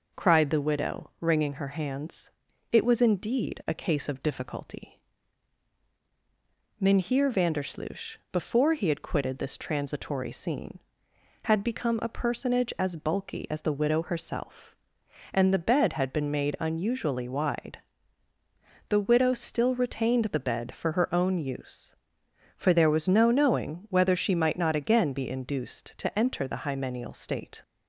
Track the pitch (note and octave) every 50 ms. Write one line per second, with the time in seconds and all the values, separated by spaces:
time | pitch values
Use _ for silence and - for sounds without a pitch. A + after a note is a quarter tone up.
0 | _ _ _ - - F#3+ E3+ D#3+ D#3 C#3+ D#3 D3 C#3 D3+ D3+ - - D2+ - -
1 | - - _ _ E3+ E3 D#3+ D#3 D3+ C#3+ C#3+ C3+ D3+ C#3 - D#3+ D3+ C#3+ C3+ C#3
2 | D3 - - - - - _ _ _ _ _ _ _ _ - A#3 - B3 A#3+ A3+
3 | B3 A3+ G#3 F#3+ - G#3+ B3+ C4 F3+ - - - - - D#3+ - - - D#3 C#3+
4 | - - C#3+ C#3 - D3+ C#3 - C3 - - - - - - - - - _ _
5 | _ _ _ _ _ _ _ _ _ _ _ _ _ _ _ _ _ _ _ _
6 | _ _ _ _ _ _ _ _ _ _ _ _ _ _ _ _ G3 F#3+ G3+ F#3+
7 | F3+ - B3+ C4+ C#4+ C#4 A3+ F#3+ F3 E3+ D3+ D3+ C#3+ - - - - - - -
8 | - - - - _ _ - F3 - - - A#3 C4+ D#4 D#4+ - G#3+ E3 D3 -
9 | - - - D3+ - C3 C3 C3 C#3 C3 - - - - D#3 D3 C#3+ C#3 - -
10 | - - C#3+ C3 B2 - B2+ - - F3 D3+ - - - - - _ _ _ _
11 | _ _ _ _ _ _ _ _ - - G#3+ G3+ G3+ A#3 A3+ - - A#3 A#3 A3
12 | - A3+ - - - A#3+ A#3+ - - B3 B3 B3 B3 - - - F#3 F#3 F3+ D#3
13 | _ D#3 E3+ G3 - - - - - - D#3 D3+ - D#3+ D3 C3 D3+ D3 D#3 D#3+
14 | E3+ - F3 E3 - - - G#2+ - - - - - - _ _ _ _ _ _
15 | _ _ _ - - - - F#3+ F#3+ F#3+ F#3+ F3+ E3 - B3 D4 A3+ D#3 - D#3
16 | C3+ C3 - D3+ D3 D3 D3 D3 C#3+ C#3+ D3 - D#3+ D#3+ E3 E3 F3+ A3 B3+ B3
17 | - D3+ C3 B2+ B2 B2 B2+ C#3 D#3 D3 - - - - - - _ _ _ _
18 | _ _ _ _ _ _ _ _ _ _ _ _ _ _ - - _ _ G#3 G#3
19 | G3+ G#3 A#3+ A#3+ B3+ B3+ B3+ - - - - - A#3+ B3+ B3+ B3 B3 B3 - -
20 | A3+ A3+ B3 B3 G#3+ G#3 - C#3+ - B2+ A#2 A#2 A#2+ B2 - - - E3 D#3 F3+
21 | F3 - - F3 F3+ F#3 F#3+ F3 D3 C3 B2+ - - - - - - - _ _
22 | _ _ _ _ _ _ _ _ _ _ _ _ - F#3 E3+ E3 D#3+ D#3 D3+ D#3
23 | - F#3 F#3 G#3+ A3+ A#3 A#3+ C#4 D4 C4+ D#3+ B2+ - - D#3 F3 G3 - F#3 F#3
24 | F#3 F#3 F3+ F3 - - F3+ E3+ D#3+ D#3+ - - F3 D#3+ D#3 D3+ D3 - A3 A#3
25 | F#3 D3 B2+ C#3+ C3 - C3 C3 B2+ - C#3+ C3+ A#2+ - - - - - - -
26 | - - - G#3 A#3+ B3+ - - C3+ C3 B2+ A#2+ - D3+ C#3 C3+ C3+ B2+ B2 B2
27 | A#2+ C3+ B2+ - - - C#3+ A2+ - _ - - _ _ _ _ _